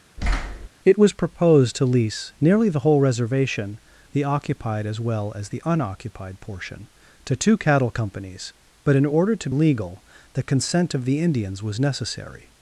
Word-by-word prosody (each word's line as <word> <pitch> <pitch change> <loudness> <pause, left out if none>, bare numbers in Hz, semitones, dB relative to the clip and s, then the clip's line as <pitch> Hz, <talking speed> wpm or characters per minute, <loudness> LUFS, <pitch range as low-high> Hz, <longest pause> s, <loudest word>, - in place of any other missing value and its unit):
It 190 +2 +6
was 205 -2 +7
proposed 160 -7 +3
to 140 - +1
lease 120 -4 -1
nearly 205 +9 +5
the 150 -7 -2
whole 150 +1 +4
reservation, 120 -4 -1 0.3
the 145 +1 -1
occupied 140 -7 -4
as 110 +1 -6
well 110 -3 -4
as 100 -1 -10
the 125 - -10
unoccupied 105 - -5
portion, 100 -4 -13 0.4
to 130 - -2
two 215 +1 +3
cattle 140 -6 +2
companies, 95 -4 -8 0.3
but 145 - +3
in 135 +1 +4
order 165 +9 +2
to 155 - -7
legal, 130 - 0 0.3
the 130 - -2
consent 150 +6 0
of 130 -3 -3
the 140 +3 0
Indians 110 - -2
was 110 +1 -6
necessary. 135 -5 -5
130 Hz, 155 wpm, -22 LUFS, 110-150 Hz, 0.4 s, was